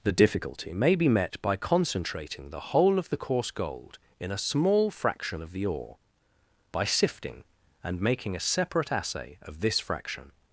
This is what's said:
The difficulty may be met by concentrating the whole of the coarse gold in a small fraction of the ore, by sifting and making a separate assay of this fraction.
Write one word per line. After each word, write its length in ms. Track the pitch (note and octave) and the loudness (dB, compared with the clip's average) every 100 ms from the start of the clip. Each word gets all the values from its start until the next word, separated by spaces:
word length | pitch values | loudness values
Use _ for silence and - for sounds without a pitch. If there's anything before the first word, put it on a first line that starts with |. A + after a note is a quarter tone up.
The 80 | G#2 | 2
difficulty 600 | F2+ G#2 - C#2 C2 - | 6 6 6 -6 -10 -8
may 240 | F2+ C3+ | 2 2
be 140 | F#3 D#3+ | 4 6
met 320 | A2 F2+ - | 4 2 -2
by 160 | G2+ G2 | -2 -2
concentrating 920 | - F3 F3 F#2+ E2+ E2+ D2+ - C#2 | 2 2 2 -2 -4 -6 -10 -12 -10
the 220 | D2 - | -12 0
whole 260 | C#3+ F#3+ F#3+ | 4 6 4
of 100 | - | -2
the 80 | C#3+ | -6
coarse 340 | - B2+ - | -2 -2 -2
gold 480 | - E2+ B1 - - _ _ | -4 -4 -6 -14 -20 _ _
in 100 | F#2 | -6
a 60 | G2 | -4
small 540 | - C#3+ F3+ G#3 G#3+ | -2 2 2 2 0
fraction 520 | - A#2 - - D#2 | 0 -2 0 -8 -6
of 80 | E2 | -8
the 140 | F#2 | -4
ore, 320 | G2+ D2+ A#1 A1 _ _ _ _ _ _ _ | -2 -2 -8 -16 _ _ _ _ _ _ _
by 140 | F2 | -2
sifting 580 | G#2 - - - D2 A#1 - _ _ _ | 0 2 0 0 -12 -12 -20 _ _ _
and 180 | F2+ F2+ | -8 0
making 360 | G#2 B2+ G#2+ F2+ | 0 0 -4 -4
a 80 | |
separate 480 | - - F3+ E3+ D3 | -2 -2 0 -2 0
assay 460 | A#2 - - A#1+ - | -2 -4 -8 -10 -14
of 160 | - D2+ | -14 -2
this 220 | G#2+ - | 0 0
fraction. 500 | - E2 - - C#2 _ _ | -2 -6 -6 -12 -14 _ _